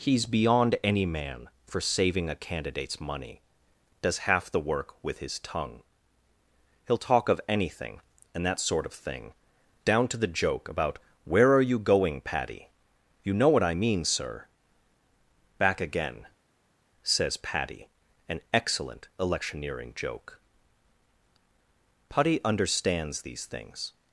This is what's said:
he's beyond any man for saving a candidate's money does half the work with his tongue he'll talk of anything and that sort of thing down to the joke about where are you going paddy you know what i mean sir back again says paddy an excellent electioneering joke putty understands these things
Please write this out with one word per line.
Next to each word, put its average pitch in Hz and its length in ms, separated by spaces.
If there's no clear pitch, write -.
he's 127 240
beyond 117 580
any 101 220
man 71 420
for - 120
saving 90 480
a 78 60
candidate's 71 680
money 71 440
does - 240
half 92 240
the 95 100
work 73 440
with 71 160
his - 180
tongue 65 460
he'll 120 100
talk 120 320
of 92 180
anything 80 520
and 87 100
that 90 160
sort 78 240
of - 80
thing 60 400
down 113 220
to 120 100
the 110 100
joke 82 400
about 80 300
where 117 300
are 135 80
you 123 160
going 98 420
paddy 62 480
you 98 80
know 110 160
what 131 160
i 85 100
mean 95 300
sir 58 440
back 95 220
again 73 460
says - 340
paddy - 520
an 80 120
excellent 64 560
electioneering 73 760
joke - 460
putty 156 360
understands 90 800
these - 240
things - 480